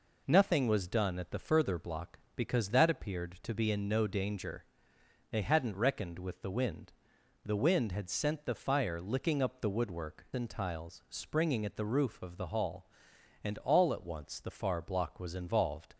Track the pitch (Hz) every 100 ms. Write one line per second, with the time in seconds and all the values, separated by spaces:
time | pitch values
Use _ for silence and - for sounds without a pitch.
0 | _ _ - 165 196 160 123 107 90 113
1 | 101 90 87 - - 160 135 87 87 80
2 | 85 - _ - 117 123 98 120 165 151
3 | 107 90 87 85 - 107 110 104 101 107
4 | 107 101 98 101 90 - - _ _ _
5 | _ _ _ 110 95 156 127 95 123 -
6 | 87 85 92 - 95 101 123 85 90 -
7 | _ _ _ _ 104 104 135 185 113 95
8 | 95 - 147 156 - 120 - 143 104 85
9 | 92 131 - 147 127 - 110 101 117 85
10 | 78 - - 127 120 - 95 82 82 -
11 | _ - - 151 165 120 104 - 107 131
12 | 135 - 90 87 90 110 92 90 - -
13 | - - - - 107 104 - 160 175 110
14 | 87 78 73 - 95 - 101 85 82 92
15 | 85 - 87 90 87 110 80 73 -